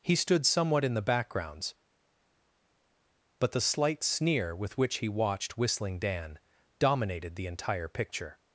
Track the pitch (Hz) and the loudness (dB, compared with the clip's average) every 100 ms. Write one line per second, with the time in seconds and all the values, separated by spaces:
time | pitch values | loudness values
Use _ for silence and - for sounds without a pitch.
0 | - 175 - 175 131 - 165 147 135 113 | 2 0 4 4 4 2 4 4 2 0
1 | 101 120 113 98 80 78 - - _ _ | 2 2 0 -4 -4 -8 -10 -10 _ _
2 | _ _ _ _ _ _ _ _ _ _ | _ _ _ _ _ _ _ _ _ _
3 | _ _ _ _ 123 123 - - 147 156 | _ _ _ _ 0 2 0 2 0 0
4 | - - 160 147 85 87 104 - 131 - | -2 0 2 2 0 -4 -6 0 0 0
5 | 110 104 107 98 - - 120 - 101 90 | -2 0 0 0 -6 -2 -2 0 -4 -2
6 | 101 90 78 76 _ _ _ _ 139 139 | -2 -2 -8 -14 _ _ _ _ 2 4
7 | 104 87 85 85 92 87 - 95 82 - | 0 -2 -6 -6 -8 -6 -4 -4 -4 -6
8 | 113 - 80 - _ | -6 -6 -10 -14 _